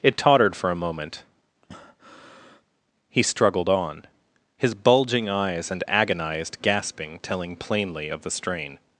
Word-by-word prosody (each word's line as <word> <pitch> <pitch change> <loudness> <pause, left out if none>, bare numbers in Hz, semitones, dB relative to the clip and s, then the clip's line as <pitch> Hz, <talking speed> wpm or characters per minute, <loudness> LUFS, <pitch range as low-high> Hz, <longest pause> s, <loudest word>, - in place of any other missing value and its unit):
It 135 - +5
tottered 140 -1 +6
for 90 - -2
a 90 - -3
moment. 85 -3 -7 1.9
He - - +3
struggled 90 - +2
on, 95 -1 -1 0.5
his 125 -3 +1
bulging 120 +1 +3
eyes 95 -3 -2
and 95 - -4
agonized 80 0 0
gasping 95 -6 -1
telling 90 -2 -6
plainly 90 -8 -4
of - - -8
the - - -8
strain. 70 -2 -5
90 Hz, 125 wpm, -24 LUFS, 80-105 Hz, 1.9 s, tottered